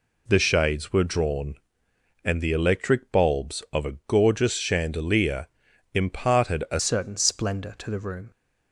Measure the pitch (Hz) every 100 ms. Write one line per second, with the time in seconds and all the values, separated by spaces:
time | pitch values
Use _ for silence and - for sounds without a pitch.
0 | _ _ - 98 - 87 78 73 - 98
1 | 87 87 76 71 71 73 _ _ _ _
2 | _ _ - 85 82 80 85 95 - 131
3 | _ 95 82 69 69 - - 76 73 69
4 | - 107 110 107 120 - - 90 80 78
5 | 82 110 85 67 67 _ _ _ _ 98
6 | 92 - 127 123 120 82 - - - 107
7 | 104 101 - - 107 98 101 - - 104
8 | 101 92 110 _ _ _ _